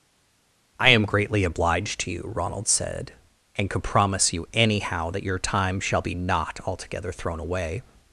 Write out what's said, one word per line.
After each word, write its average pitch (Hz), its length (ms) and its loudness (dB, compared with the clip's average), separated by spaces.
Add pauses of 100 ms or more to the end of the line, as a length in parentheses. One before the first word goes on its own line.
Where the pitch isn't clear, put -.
(760)
"I 120 120 8
am 113 140 8
greatly 104 400 2
obliged 85 560 0
to - 100 -4
you," 90 240 -8
Ronald 101 340 -4
said, - 440 -2 (440)
"and 101 140 0
could 98 120 -2
promise 98 500 2
you, 82 200 -6
anyhow, 101 580 0
that - 120 -6
your 92 160 -2
time 95 420 0
shall 87 220 0
be 87 120 -4
not 87 540 -2
altogether - 460 -6
thrown 85 280 -6
away." 85 420 -4 (300)